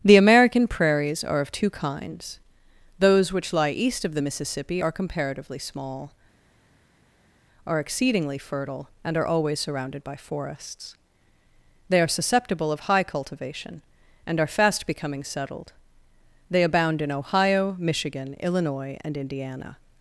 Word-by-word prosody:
The 205 0 +12
American 240 +4 +9
prairies 150 -4 +1
are 145 - -1
of 140 - -6
two 210 - 0
kinds. 145 -7 -8 0.6
Those 195 -1 +6
which 185 -1 -4
lie 155 -3 +3
east 240 - -1
of 185 -7 -4
the 150 - 0
Mississippi 145 +4 -4
are 160 - 0
comparatively 150 -7 -5
small, 135 0 -10 1.5
are 165 -2 -1
exceedingly 155 - 0
fertile, 140 -1 -8
and 165 -1 -3
are 160 - +1
always 155 -3 0
surrounded 140 -1 -5
by 140 0 -10
forests. 145 0 -10 0.9
They 180 -1 +5
are 165 - +4
susceptible 175 -1 +1
of 150 0 -4
high 195 -1 +3
cultivation, 145 -5 -9 0.5
and 165 0 -2
are 155 - +3
fast 210 +4 +3
becoming 150 -3 -6
settled. 140 -1 -9 0.8
They 180 0 +4
abound 165 -2 +2
in 145 -1 -2
Ohio, 195 +6 +1
Michigan, 140 -5 -3
Illinois, 145 -7 -3
and 155 -2 -7
Indiana. 135 -1 -9
155 Hz, 135 wpm, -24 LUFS, 140-185 Hz, 1.5 s, The